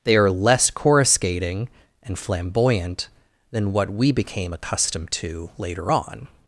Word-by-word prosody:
They 115 Hz, -2 st, +4 dB
are 100 Hz, -2 st, +5 dB
less 115 Hz, +7 st, +4 dB
coruscating 105 Hz, -, +2 dB, 0.3 s
and 95 Hz, -, -9 dB
flamboyant 90 Hz, 0 st, -2 dB, 0.4 s
than 105 Hz, -3 st, -2 dB
what 100 Hz, -1 st, -1 dB
we 120 Hz, +8 st, +2 dB
became 100 Hz, -7 st, -5 dB
accustomed 85 Hz, 0 st, -2 dB
to 85 Hz, +1 st, -6 dB
later 85 Hz, 0 st, -5 dB
on. -, -, -3 dB
100 Hz, 130 wpm, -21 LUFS, 90-115 Hz, 0.4 s, are